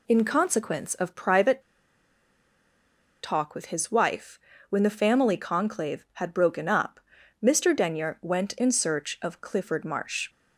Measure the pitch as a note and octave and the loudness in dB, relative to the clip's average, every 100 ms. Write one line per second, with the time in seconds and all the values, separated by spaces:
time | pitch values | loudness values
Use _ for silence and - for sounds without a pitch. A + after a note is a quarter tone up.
0 | - A3+ A3 D4 F4+ A3+ - D#3 C3+ - | 2 2 4 2 2 -2 -2 -6 -6 -6
1 | F3+ - - F#3+ G3+ E3+ _ _ _ _ | -6 -4 2 4 4 0 _ _ _ _
2 | _ _ _ _ _ _ _ _ _ _ | _ _ _ _ _ _ _ _ _ _
3 | _ _ - D#3+ D3+ - - E3 - A3+ | _ _ -4 -4 -2 -10 -8 -6 -2 2
4 | F3+ - - - _ - _ G3+ G3+ G#3 | 2 -2 -12 -20 _ -20 _ 2 2 2
5 | G#3+ B3+ B3+ F3 - F3 G#3+ - D3+ - | 2 4 2 0 -2 -2 -2 -4 -8 -8
6 | _ - F3 F3 F3 D#3+ D#3+ F3+ - _ | _ -10 -6 2 2 2 -2 0 -2 _
7 | _ _ - _ A3 D4+ F4+ D4 F3 D#3+ | _ _ -20 _ 2 4 2 2 0 0
8 | D#3 - E3 F3+ G3 - B3+ A#3+ E3+ D3+ | -6 -6 -2 -2 -2 0 0 2 0 -2
9 | - - F3 - - G3 - D#3+ D#3 C#3 | -4 -8 -8 -8 -6 -4 -2 -4 -4 -6
10 | - - - _ _ | -6 -8 -8 _ _